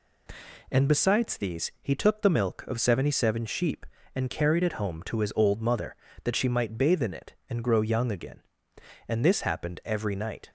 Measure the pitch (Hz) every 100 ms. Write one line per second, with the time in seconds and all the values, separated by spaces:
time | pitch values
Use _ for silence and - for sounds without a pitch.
0 | _ _ - - - - - 131 135 147
1 | - 214 233 - 98 82 - _ - 139
2 | 208 - 196 147 95 - - 117 - 120
3 | 143 - 113 117 113 - 175 - - _
4 | - - 127 - 151 165 180 - 101 82
5 | - 110 104 - 104 104 113 117 78 -
6 | - - - 117 123 120 117 113 139 175
7 | 113 78 - _ _ 120 117 113 110 110
8 | 123 95 - - _ _ _ - - -
9 | - 113 143 208 - 82 87 87 - 107
10 | 107 98 110 82 -